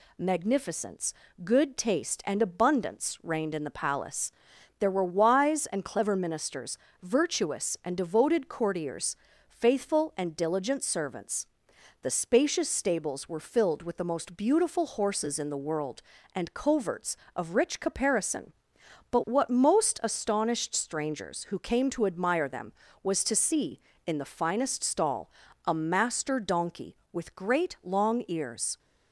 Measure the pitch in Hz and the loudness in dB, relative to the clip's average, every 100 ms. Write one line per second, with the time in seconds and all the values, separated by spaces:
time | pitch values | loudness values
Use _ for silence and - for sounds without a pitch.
0 | _ - 180 180 190 277 185 160 - 82 | _ -6 -2 0 2 0 0 -8 -8 -6
1 | - - - - 175 247 294 254 226 170 | -8 -8 -20 -14 4 4 4 0 0 0
2 | 117 - - 196 214 175 240 285 170 104 | 0 -6 -2 0 0 4 4 4 -2 -6
3 | - - 170 160 156 151 147 - 143 139 | -8 -8 -4 -2 -2 -4 -6 -4 -2 -2
4 | - - - _ _ - - _ 202 190 | -4 -6 -6 _ _ -20 -20 _ 0 2
5 | 180 180 220 262 285 311 - 196 - - | 0 4 6 6 4 0 -2 -4 -2 0
6 | 214 190 175 156 - 139 120 - _ _ | 2 0 0 -4 -6 -8 -10 -12 _ _
7 | 180 247 339 - 165 123 - - 175 180 | -2 0 2 0 -2 -2 -4 -4 -4 -4
8 | 175 214 285 330 262 - 214 175 147 82 | 2 4 4 2 -2 -2 -2 0 -6 -4
9 | - - _ _ _ - 233 269 - 311 | -6 -6 _ _ _ 2 4 4 2 2
10 | 311 - 175 156 165 185 190 277 - 180 | 2 -2 -6 -2 0 0 0 -2 -2 -2
11 | 143 110 - - - _ _ _ - _ | -4 -8 -6 -6 -8 _ _ _ -20 _
12 | - - - 247 285 - 311 - 208 170 | -2 -2 4 4 4 0 0 -2 0 0
13 | 151 139 - 160 - 240 196 151 165 - | -2 -6 -6 -8 -2 2 2 0 -6 -6
14 | 175 165 - 175 208 311 349 - 320 - | -4 -4 -6 -4 2 2 2 0 -2 0
15 | 202 202 147 147 147 143 143 156 143 - | -2 0 -4 -4 -4 -4 -2 -2 -4 -8
16 | _ - - - 170 - 285 302 180 - | _ -20 -10 -6 -6 -2 2 2 0 -6
17 | - - - - 170 202 349 - 320 - | -8 -10 -8 -8 0 0 0 -2 -4 0
18 | 277 240 - 123 - _ _ _ - - | 0 2 0 -6 -8 _ _ _ -20 -20
19 | _ 240 - 254 - 247 277 415 440 - | _ 0 2 2 4 6 6 6 4 0
20 | 226 - - 214 226 240 - - - 156 | -4 -2 0 2 2 0 -2 -4 -4 -4
21 | 151 147 82 - - 196 - 240 269 247 | -4 -4 -8 -12 -6 -6 0 0 0 2
22 | 196 170 180 170 139 127 107 _ - - | 0 2 0 2 0 -4 -12 _ -20 -6
23 | 190 190 - 220 - 311 180 - _ _ | -2 0 2 0 2 0 -2 -6 _ _
24 | - 156 139 - 165 202 262 - - - | -4 -4 -4 -2 0 0 -2 -2 -4 0
25 | 156 117 - - - _ - 160 160 180 | 0 -2 -8 -20 -20 _ -2 -2 2 2
26 | 240 - - 269 196 175 170 - 120 - | 2 -2 -2 -2 0 0 0 -6 -16 -16
27 | _ 175 - - 190 277 370 - 180 190 | _ -8 -8 -8 0 0 0 -6 -2 0
28 | 214 233 - 165 131 113 - - _ _ | 2 0 -2 -4 -4 -6 -6 -6 _ _
29 | _ | _